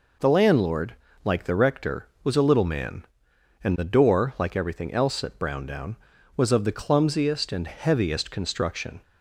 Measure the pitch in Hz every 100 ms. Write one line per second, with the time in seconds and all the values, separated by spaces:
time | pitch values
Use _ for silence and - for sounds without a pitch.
0 | _ _ 135 165 214 143 87 80 92 -
1 | _ _ 104 87 - 90 131 - - 67
2 | - _ 139 135 143 131 87 76 60 -
3 | - _ _ _ _ _ 104 87 87 120
4 | 135 92 127 - 92 95 85 80 82 117
5 | 135 - - - 80 69 69 69 76 117
6 | _ _ _ - 117 120 104 - - 147
7 | 151 151 143 147 - 90 85 - 160 143
8 | 90 78 - - 90 - 87 - - -
9 | _ _